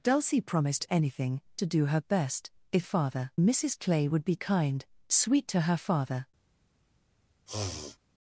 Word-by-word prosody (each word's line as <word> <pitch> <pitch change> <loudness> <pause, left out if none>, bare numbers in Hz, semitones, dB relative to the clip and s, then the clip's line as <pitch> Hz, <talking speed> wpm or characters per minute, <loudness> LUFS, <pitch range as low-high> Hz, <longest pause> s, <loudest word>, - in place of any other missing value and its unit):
Dulcie 275 +1 +3
promised 145 -7 -1
anything, 140 -5 -1 0.2
to 195 - -1
do 160 -3 +2
her 155 +2 +1
best, 150 -7 -2 0.2
if 185 -2 +1
father 135 -9 -2
Missus 255 - +3
Clay 155 -6 +1
would 160 -1 0
be 180 - +1
kind, 155 -8 -1 0.2
sweet 280 +5 +5
to 185 -3 +1
her 175 +1 +2
father. 135 -7 -2
160 Hz, 130 wpm, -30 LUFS, 140-195 Hz, 0.2 s, sweet